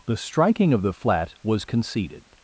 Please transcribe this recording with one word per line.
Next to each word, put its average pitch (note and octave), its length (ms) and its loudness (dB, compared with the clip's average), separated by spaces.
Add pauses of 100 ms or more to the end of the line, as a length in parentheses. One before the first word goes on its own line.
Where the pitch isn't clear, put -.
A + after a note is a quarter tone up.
The A2+ 100 -2
striking F3+ 560 2
of G#2+ 80 2
the F#2+ 120 0
flat F2 520 -2
was G#2+ 220 0
conceded. A2+ 640 -4 (180)